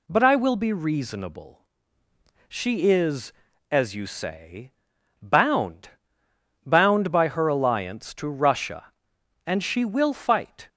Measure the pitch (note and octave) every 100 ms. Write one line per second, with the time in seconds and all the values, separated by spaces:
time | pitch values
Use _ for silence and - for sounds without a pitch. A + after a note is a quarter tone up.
0 | _ G3 B3+ C#4 C4 A#3 A3 G3+ D#3 D3+
1 | A#2+ G2+ F#2 D#2+ D2+ - _ _ _ _
2 | _ _ _ _ _ - A#3+ A3+ F#3+ F#3
3 | E3 C#3 - _ _ _ _ C#3+ A#2 G2+
4 | G2 - F2+ D#2+ E2 F#2 B2+ _ _ _
5 | _ _ G#2 D3+ C4 C4 G2 D#2+ - _
6 | _ _ _ _ _ _ - D#3+ G3 G#3
7 | F3+ E3+ E3 E3 D#3+ C#3+ B2+ A2+ F2+ A2
8 | - - D3+ C#3 C#3+ B2+ - D#2+ - _
9 | _ _ _ _ - F#3+ - B3 A#3+ A3+
10 | D4 C4 - G#3+ - - -